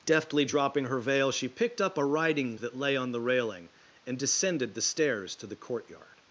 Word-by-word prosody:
Deftly 155 -2 +3
dropping 140 0 +1
her 130 +1 -2
veil, 135 +2 +2
she 130 - -1
picked 235 - -2
up 190 -3 0
a 145 - +2
riding 145 -5 +1
that 120 +2 -8
lay 140 0 +1
on 125 -1 -2
the 120 -1 -4
railing 115 -8 -1 0.4
and 125 +1 -5
descended 140 0 +2
the 115 - -7
stairs 110 - +1
to - - -13
the - - -11
courtyard. - - -11
135 Hz, 200 wpm, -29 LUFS, 125-155 Hz, 0.4 s, Deftly